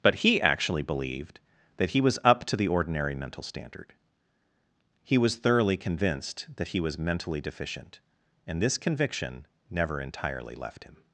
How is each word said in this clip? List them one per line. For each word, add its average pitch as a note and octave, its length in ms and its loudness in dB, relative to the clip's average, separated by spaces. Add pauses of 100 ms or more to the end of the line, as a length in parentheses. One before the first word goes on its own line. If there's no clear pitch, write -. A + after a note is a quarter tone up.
But G2+ 140 6
he A#3 260 4
actually D#2 420 0
believed C2+ 580 -6 (360)
that F#2 140 2
he C3+ 100 4
was C3 240 2
up B2 220 6
to - 100 -2
the G2+ 120 0
ordinary D#2 460 0
mental C2+ 280 -8
standard; - 520 -14 (1080)
he C3+ 140 2
was A#2 180 4
thoroughly A#2+ 400 4
convinced E2+ 720 -2 (100)
that - 120 -4
he F#2+ 120 -2
was D#2+ 180 -2
mentally E2 420 -2
deficient, - 600 -10 (460)
and E2 160 -2
this A#2 160 0
conviction C3 680 -4 (240)
never D#2+ 300 0
entirely C2 540 -8
left A#1 300 -12
him. - 140 -20 (160)